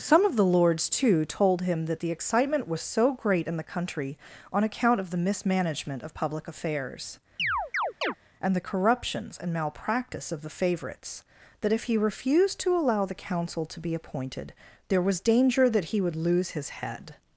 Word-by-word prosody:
Some 330 +6 +7
of 405 - +1
the 205 -3 +5
lords, 175 -2 +4
too, 195 - +4
told 185 +2 +2
him 175 -3 -1
that 165 0 -3
the 170 - -3
excitement 245 - +1
was 165 -1 -3
so 245 +4 +2
great 195 -10 0
in 165 0 -4
the 160 - -7
country 160 -6 -5 0.3
on 200 +2 +2
account 235 0 +3
of 185 - -9
the 180 - -3
mismanagement 175 - -1
of 155 - -11
public 155 +1 -4
affairs, 150 -5 -6 1.2
and 190 0 +1
the 180 -2 -2
corruptions 220 +5 0
and 175 -1 -4
malpractice 170 +8 -3
of 155 - -6
the 155 - -9
favorites, 175 +1 -4 0.4
that 210 - 0
if 225 +1 +1
he 230 -2 +1
refused 265 - +2
to 365 -1 +2
allow 235 - +2
the 190 0 -6
council 170 -3 -4
to 165 +3 -12
be 165 0 -4
appointed, 130 -5 -8 0.4
there 190 -2 +3
was 185 -1 +1
danger 250 +3 +5
that 215 -3 0
he 205 - +3
would 175 -3 -1
lose 175 +2 +1
his 150 -3 -6
head. - - -9
180 Hz, 180 wpm, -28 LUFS, 165-220 Hz, 1.2 s, Some